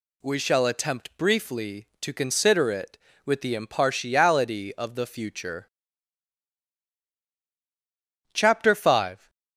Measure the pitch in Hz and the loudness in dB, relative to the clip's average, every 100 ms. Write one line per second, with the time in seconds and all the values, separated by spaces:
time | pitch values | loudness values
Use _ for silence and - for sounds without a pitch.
0 | _ _ 135 139 - 139 123 120 156 127 | _ _ -6 -6 2 2 2 0 -4 -4
1 | - - 180 220 - 120 107 101 - _ | -8 -2 0 0 -2 -8 -6 -10 -16 _
2 | - 131 131 - 208 190 123 98 - _ | -12 -6 -4 2 4 4 2 -2 -8 _
3 | _ _ - 139 131 113 110 - 135 - | _ _ -4 -4 -2 -6 -6 0 0 0
4 | 123 131 175 156 117 107 98 - 117 120 | -2 2 4 4 0 -4 -8 -8 -8 -6
5 | 120 - 107 - 90 85 - _ _ _ | -8 -8 -8 -8 -10 -12 -14 _ _ _
6 | _ _ _ _ _ _ _ _ _ _ | _ _ _ _ _ _ _ _ _ _
7 | _ _ _ _ _ _ _ _ _ _ | _ _ _ _ _ _ _ _ _ _
8 | _ _ _ - 214 220 226 202 165 123 | _ _ _ 2 2 4 2 4 4 4
9 | 92 95 _ _ _ | 0 -10 _ _ _